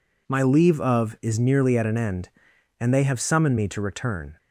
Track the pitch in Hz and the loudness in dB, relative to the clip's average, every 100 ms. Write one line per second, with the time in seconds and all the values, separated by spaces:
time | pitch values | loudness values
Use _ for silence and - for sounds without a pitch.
0 | _ _ - 135 131 143 175 160 127 120 | _ _ -6 0 2 4 4 2 0 0
1 | 113 - 113 110 123 139 131 120 110 113 | 0 -4 -4 0 2 2 2 2 0 -2
2 | 113 92 90 _ _ _ _ _ 120 135 | -2 -6 -8 _ _ _ _ _ 0 2
3 | 139 127 - 160 156 120 101 - 101 - | 0 -2 0 0 2 0 -2 -4 -8 -6
4 | 123 92 71 76 _ | -6 -6 -10 -18 _